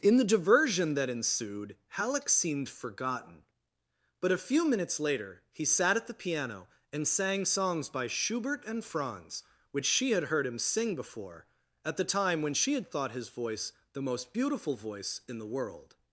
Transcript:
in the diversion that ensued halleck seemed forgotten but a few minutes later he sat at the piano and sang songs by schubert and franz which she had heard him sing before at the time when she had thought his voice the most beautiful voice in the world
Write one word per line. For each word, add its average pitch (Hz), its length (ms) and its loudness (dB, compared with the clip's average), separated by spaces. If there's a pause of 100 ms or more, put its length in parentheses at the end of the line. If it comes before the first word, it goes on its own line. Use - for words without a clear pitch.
in 214 160 8
the 262 80 8
diversion 190 680 6
that 135 160 0
ensued 104 640 -2 (140)
halleck 247 380 -2
seemed 143 400 2
forgotten 113 760 -6 (760)
but 180 120 2
a 180 60 4
few 320 300 2
minutes 208 320 0
later 117 520 -2
he - 120 -6
sat 185 320 4
at 226 120 0
the 226 80 -10
piano 127 520 -4 (240)
and 147 160 -2
sang 196 380 0
songs 180 420 0
by 127 200 -4
schubert 240 580 -2
and 226 180 -4
franz 110 600 -6 (280)
which 139 140 -2
she 262 260 2
had 175 140 2
heard 143 220 0
him 117 100 -4
sing 220 380 -2
before 95 500 -10 (400)
at 156 120 -2
the 185 80 0
time 185 360 0
when 147 140 -2
she - 180 0
had 262 160 -2
thought 135 220 -2
his 120 180 -8
voice 113 440 -6 (200)
the 139 80 -6
most 127 320 -4
beautiful 226 460 -2
voice 104 500 -8
in 117 120 -8
the 107 80 -8
world 107 500 -6 (160)